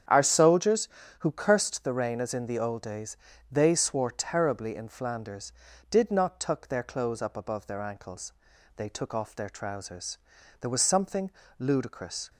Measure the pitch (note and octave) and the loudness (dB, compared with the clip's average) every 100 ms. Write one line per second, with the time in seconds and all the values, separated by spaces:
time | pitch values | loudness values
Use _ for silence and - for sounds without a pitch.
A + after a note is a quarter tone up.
0 | - C#3 C#3 - D#3+ F3+ G#3 A3 - - | 6 4 6 8 8 8 4 0 -2 -12
1 | - - E3 - - G#3 - - C3+ B2+ | -20 -4 -4 -2 4 4 2 -4 -4 -2
2 | A#2+ A#2 B2 B2+ A#2 A#2 A#2 A2+ A2 G#2+ | -2 -2 -4 -4 -4 -2 -2 -4 -8 -8
3 | A2 - - - - C3 D#3 E3 - C#3 | -10 -14 -20 -20 -4 4 4 4 0 0
4 | B2 - - E3+ D#3+ A2+ A2 G#2 A2 - | -2 -4 -2 2 2 0 -6 -8 -12 -8
5 | B2 A#2 G#2+ G2+ - - - - _ G#3 | -6 -6 -8 -12 -14 -18 -20 -20 _ 2
6 | A#3 G3 F3+ - - D3+ - B2 - C3+ | 4 2 0 -2 -4 -4 -2 -6 -4 -2
7 | A#2+ A2+ A2 A2 G2 G#2+ - G2+ G#2 G2+ | -2 -2 -6 -6 -6 -6 -6 -8 -8 -10
8 | - F2+ - _ _ _ _ - G#2 - | -14 -14 -14 _ _ _ _ -10 -10 -8
9 | C3+ A2+ G#2+ - G2+ - G#2 G2+ - F2+ | -4 -4 -6 -8 -10 -8 -8 -8 -12 -12
10 | - - _ - - _ B2 B2 - F#3+ | -12 -14 _ -20 -20 _ -4 0 2 2
11 | F#3+ G3 F#3+ - - - C3 C3+ A#2 - | 0 -4 -6 -10 -20 -6 0 0 0 -10
12 | F2+ - - | -10 -10 -12